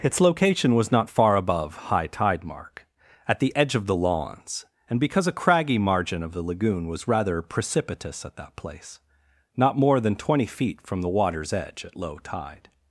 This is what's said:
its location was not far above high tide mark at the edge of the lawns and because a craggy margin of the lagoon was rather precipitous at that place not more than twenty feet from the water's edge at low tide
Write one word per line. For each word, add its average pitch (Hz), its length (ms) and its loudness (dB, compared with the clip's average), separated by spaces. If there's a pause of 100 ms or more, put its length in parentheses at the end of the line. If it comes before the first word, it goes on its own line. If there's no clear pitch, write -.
its - 160 0
location 175 540 4
was 113 180 4
not 110 180 4
far 107 260 6
above 87 400 0
high 85 320 -2
tide 95 360 -2
mark - 440 -16 (400)
at 113 120 0
the 131 160 0
edge 139 200 0
of 104 100 0
the 98 100 2
lawns 87 720 -2 (260)
and 120 80 0
because 147 260 0
a 180 60 0
craggy 160 460 2
margin 95 440 0
of 82 120 -8
the 87 80 -6
lagoon 87 440 -2
was 82 220 -6
rather 101 340 2
precipitous - 840 -6
at - 100 -14
that - 220 -16
place - 420 -14 (560)
not 135 220 2
more 139 240 4
than 107 160 0
twenty 143 280 0
feet - 400 -4
from 95 160 -4
the 90 60 -2
water's 87 460 0
edge - 320 -8
at - 100 -20
low 82 220 -8
tide - 500 -12 (240)